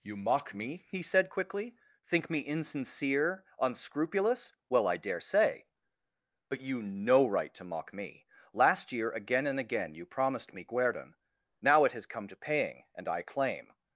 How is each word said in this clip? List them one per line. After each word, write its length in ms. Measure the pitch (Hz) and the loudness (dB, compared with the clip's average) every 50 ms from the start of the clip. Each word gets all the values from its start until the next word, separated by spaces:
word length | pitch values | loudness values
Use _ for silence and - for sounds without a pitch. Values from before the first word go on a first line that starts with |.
| _ | _
"You 140 | 104 104 | -8 -8
mock 360 | 101 101 113 127 143 - - 101 | -4 2 2 2 2 0 -6 -8
me?" 280 | 101 110 123 156 185 _ _ | -6 -6 -6 -8 -10 _ _
he 120 | - 185 | -8 -6
said 280 | 165 - - 190 185 185 | -4 2 2 2 2 2
quickly 460 | - 196 185 - - 202 214 247 _ _ _ _ _ _ _ | -2 -4 -4 -2 -4 -6 -6 -6 _ _ _ _ _ _ _
"think 260 | - 170 170 165 - | 0 0 0 0 0
me 100 | 165 147 | -4 -4
insincere, 1040 | - 143 151 160 151 - - 143 127 - - - 147 139 139 139 151 170 190 190 _ _ - - | -2 -2 -4 -4 -4 -4 -4 -4 -4 -4 -4 -2 -2 0 2 2 2 0 -2 -6 _ _ -4 -2
unscrupulous? 920 | 131 127 120 - - - - 147 160 160 - 196 190 226 247 - - - _ _ _ | -2 -2 0 -4 -8 -6 -2 -2 -2 0 0 0 2 2 0 -2 -4 -12 _ _ _
Well, 200 | _ 127 123 104 | _ 2 4 4
I 100 | 92 87 | 4 0
dare 240 | 87 - 98 90 85 | 0 -2 -4 -4 -4
say! 440 | - - - 202 220 131 - - _ _ _ _ _ _ _ _ _ _ _ _ _ _ _ _ _ _ | -4 0 2 4 4 4 0 -4 _ _ _ _ _ _ _ _ _ _ _ _ _ _ _ _ _ _
But 120 | 139 127 | -8 -6
you 200 | 131 131 131 120 | -4 -4 -4 -2
no 460 | 107 101 98 98 101 120 127 135 135 | -2 -4 -6 -2 4 6 8 8 8
right 260 | 113 98 90 78 73 _ | 6 2 0 0 -2 _
to 100 | - 92 | -12 -8
mock 300 | 90 85 80 - - - | -6 -6 -6 -6 -8 -10
me. 320 | 98 101 78 - - _ _ - - - _ - | -10 -10 -10 -12 -20 _ _ -20 -20 -20 _ 2
Last 380 | 104 127 151 185 180 - - | 6 6 6 6 2 -4 -6
year, 200 | 135 117 110 113 | -4 -2 -2 -2
again 340 | - 113 104 101 123 127 143 | -4 -6 -2 0 0 0 0
and 140 | 143 135 135 | 0 -2 -4
again, 360 | 123 107 120 107 92 80 78 | -4 -2 -2 -2 -2 -4 -8
you 100 | 82 87 | -12 -14
promised 480 | _ - 131 131 135 135 113 - - - | _ -2 0 0 0 0 -4 -8 -10 -12
me 100 | 90 87 | -14 -12
guerdon. 520 | - 113 123 127 123 117 76 67 65 _ _ _ _ _ _ _ _ _ _ | -4 0 2 2 2 0 -2 -10 -12 _ _ _ _ _ _ _ _ _ _
Now 220 | 104 110 - 156 147 | 4 6 6 8 6
it 80 | 127 | 6
has 140 | - 117 101 | 2 -2 -10
come 220 | _ - 117 101 | _ -8 -8 -8
to 80 | 101 95 | -8 -12
paying 500 | _ - 147 151 147 117 78 60 64 _ _ _ | _ -6 -2 0 0 0 -2 -4 -12 _ _ _
and 120 | - 92 | -8 -4
I 140 | 85 82 87 | -4 -4 -4
claim!" 520 | 87 - - 135 135 127 95 69 57 52 - _ _ _ _ | -6 -6 -2 -2 -2 -2 -2 -6 -12 -18 -20 _ _ _ _